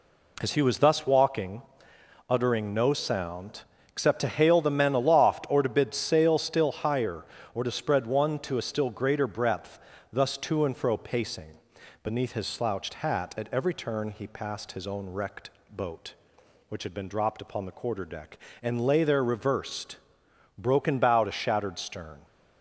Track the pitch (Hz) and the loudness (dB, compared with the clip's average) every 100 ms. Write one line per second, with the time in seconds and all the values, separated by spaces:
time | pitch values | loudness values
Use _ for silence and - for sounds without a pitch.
0 | _ _ _ - 113 156 135 113 151 151 | _ _ _ -8 -2 2 2 6 4 4
1 | - 135 135 - 92 107 - _ - - | 2 4 4 2 -6 -10 -14 _ -20 -20
2 | - - - 123 123 113 104 104 127 143 | -20 -20 -2 2 4 2 0 0 2 0
3 | - 104 87 87 98 - - _ _ - | -2 -2 -4 -8 -12 -16 -20 _ _ 0
4 | 151 - 131 - 156 170 151 143 143 135 | 0 2 -4 2 6 6 4 2 2 2
5 | 139 160 117 - - 143 135 120 139 - | 4 6 6 2 0 0 2 2 0 -2
6 | - 160 160 156 - 165 151 - 151 139 | 2 4 4 2 0 0 0 0 -2 0
7 | 107 82 - - - 117 127 - - 143 | -2 -4 -14 -20 -10 -4 -4 -4 2 2
8 | 117 135 151 147 - 127 - - 131 104 | 2 0 2 -2 -2 -4 -2 -2 -2 0
9 | 131 143 131 95 120 92 - - - - | 0 2 0 2 0 0 -6 -20 -20 -20
10 | _ 117 135 - - 156 147 127 127 110 | _ -2 0 -2 -2 0 0 0 0 0
11 | - 123 110 - 78 78 _ - - - | -2 -4 -4 -8 -14 -20 _ -20 -20 -10
12 | 107 117 127 117 98 - 117 98 - - | -6 -2 -2 -4 -6 -4 -2 -2 -6 -6
13 | 156 104 90 - 110 123 165 170 - 110 | -2 -2 -4 -8 -4 -2 -2 -4 -6 -4
14 | 107 104 101 - 107 104 - 95 92 101 | -4 -8 -12 -8 -8 -8 -10 -10 -6 -6
15 | 98 92 101 - - _ _ 104 92 82 | -6 -6 -6 -8 -18 _ _ -8 -8 -8
16 | - - _ _ _ _ _ 107 98 90 | -16 -20 _ _ _ _ _ -10 -8 -8
17 | 95 104 107 - 104 107 92 - 123 101 | -6 0 -2 -2 -8 -8 -8 -6 -6 -6
18 | 85 80 76 - - - 120 120 123 151 | -6 -10 -12 -20 -20 -8 -4 0 2 2
19 | 151 143 120 113 139 120 - - - - | 4 2 2 0 0 -2 -4 -12 -12 -18
20 | _ _ _ _ _ - 113 139 160 135 | _ _ _ _ _ -6 0 2 2 4
21 | 123 117 104 - - 107 101 85 - 95 | 6 6 4 -2 0 0 -2 -6 -10 -10
22 | 80 73 - _ _ _ | -12 -16 -20 _ _ _